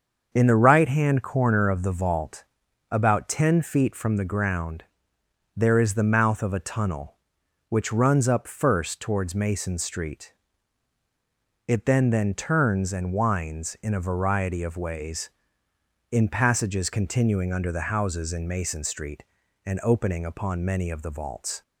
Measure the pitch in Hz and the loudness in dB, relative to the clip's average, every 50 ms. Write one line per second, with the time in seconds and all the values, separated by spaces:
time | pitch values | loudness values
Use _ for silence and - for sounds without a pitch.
0 | _ _ _ _ _ _ _ 120 123 123 117 110 113 127 143 160 165 135 135 151 | _ _ _ _ _ _ _ 4 6 6 6 8 8 8 8 8 6 2 0 0
1 | 151 143 139 131 - - - 135 123 120 110 104 104 98 95 90 92 95 92 87 | 2 2 2 0 -2 -2 -2 0 2 4 4 4 4 2 2 0 -2 -2 -2 0
2 | 95 90 85 80 78 73 - - _ _ _ _ _ _ _ _ _ _ - 110 | 0 0 0 0 -2 -8 -14 -20 _ _ _ _ _ _ _ _ _ _ -2 2
3 | 110 110 104 98 - - - - 156 156 165 170 151 - - 143 135 113 - - | 2 4 2 2 -2 -6 -2 0 2 4 4 2 0 0 0 0 0 0 -2 -4
4 | - 110 107 101 98 87 101 104 104 98 92 87 82 82 80 82 - _ _ _ | -2 -2 0 0 -2 -2 -2 -2 0 0 0 -2 -4 -6 -8 -12 -14 _ _ _
5 | _ _ _ _ _ _ _ _ _ _ _ 101 110 113 113 117 117 107 98 113 | _ _ _ _ _ _ _ _ _ _ _ 0 2 4 4 4 4 2 2 0
6 | 107 107 110 113 113 110 107 - 113 98 95 95 - - - 113 107 95 82 69 | 2 4 4 4 4 2 0 0 -2 -4 -4 -4 -6 -6 -4 -4 -2 -2 -4 -6
7 | 71 73 _ _ _ _ _ _ _ _ _ _ _ _ 107 110 - - 113 110 | -10 -14 _ _ _ _ _ _ _ _ _ _ _ _ -2 -2 -2 0 0 2
8 | 123 135 143 143 120 127 123 117 - - - - - 139 107 85 80 - - _ | 4 4 4 4 4 2 0 0 -2 -8 -8 0 2 2 2 2 0 -4 -10 _
9 | - - 107 98 95 87 85 101 104 104 101 92 - 92 90 85 - - - 92 | -6 -4 -2 -2 -2 -2 -2 -2 0 0 -2 -2 -4 -6 -4 -4 -6 -6 -6 -6
10 | 82 76 71 _ - - _ _ _ _ _ _ _ _ _ _ _ _ _ _ | -6 -6 -8 _ -16 -20 _ _ _ _ _ _ _ _ _ _ _ _ _ _
11 | _ _ _ _ _ _ _ _ _ _ _ _ _ - 120 107 _ - 131 135 | _ _ _ _ _ _ _ _ _ _ _ _ _ 0 0 0 _ 2 4 4
12 | 131 123 113 110 104 101 95 - - - 160 160 147 117 98 95 95 90 98 90 | 4 4 2 2 0 0 -2 -4 -4 0 2 2 4 4 2 0 0 -2 -4 -4
13 | 90 90 90 101 113 113 104 90 82 78 78 80 82 - - _ - 107 104 95 | -4 -2 -2 0 0 0 0 -2 -4 -6 -8 -10 -10 -10 -12 _ -4 -4 -2 -2
14 | 87 92 90 90 95 95 101 98 95 92 90 85 85 85 82 90 87 82 82 78 | -2 -2 -2 0 0 0 0 0 0 -2 -2 -4 -4 -6 -6 -6 -6 -6 -6 -6
15 | 76 78 82 - - - _ _ _ _ _ _ _ _ _ _ _ _ _ _ | -8 -8 -8 -10 -12 -12 _ _ _ _ _ _ _ _ _ _ _ _ _ _
16 | _ _ - 120 110 101 - 104 127 120 120 - 117 98 98 98 90 - - 113 | _ _ 2 2 2 2 2 0 2 2 2 0 -2 -2 -2 -4 -4 -2 -2 -4
17 | 98 - - 123 117 113 104 95 90 90 92 92 90 90 82 82 80 - 110 107 | -4 -2 0 0 2 2 2 0 -2 -2 -2 -2 -4 -4 -4 -4 -4 -4 -4 -2
18 | 104 95 82 85 82 82 87 85 82 85 90 92 90 - - 78 76 - - - | -2 -2 -4 -4 -6 -6 -6 -6 -4 -4 -4 -4 -4 -6 -6 -8 -8 -8 -8 -8
19 | 78 73 73 - - _ _ _ _ _ _ _ _ 98 98 92 - 113 120 107 | -10 -10 -10 -14 -18 _ _ _ _ _ _ _ _ -6 -6 -2 2 2 2 2
20 | - 98 90 85 85 85 - - 107 98 92 87 87 92 95 92 90 85 82 78 | 2 -2 -2 -2 -4 -8 -8 -6 -6 -4 -2 -2 -2 -2 -2 -2 -2 -4 -6 -6
21 | 78 85 73 76 76 69 57 - - - - - _ _ _ _ | -8 -8 -8 -8 -10 -10 -12 -10 -10 -12 -12 -12 _ _ _ _